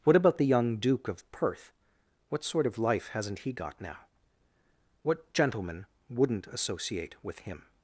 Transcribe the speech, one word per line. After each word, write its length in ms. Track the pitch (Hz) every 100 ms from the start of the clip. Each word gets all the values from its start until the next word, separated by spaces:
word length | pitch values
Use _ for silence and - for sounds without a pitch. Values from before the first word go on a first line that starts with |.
What 120 | -
about 220 | 175 175 -
the 80 |
young 320 | 139 123 117 113
Duke 300 | 123 127 -
of 220 | 90 _
Perth? 400 | - 135 - - _ _ _ _ _ _
What 140 | 151
sort 220 | - 165
of 120 | 131 110
life 320 | 113 107 -
hasn't 300 | 110 104 98
he 140 | 135
got 260 | 127 80 -
now? 180 | 90 78 _ _ _ _ _ _ _ _ _ _
What 300 | 147 165 _
gentleman 520 | - 143 113 90 82 98 _ _
wouldn't 400 | 120 135 107 -
associate 680 | - - 92 - 92 85 -
with 180 | 98 -
him?" 260 | - 76 - _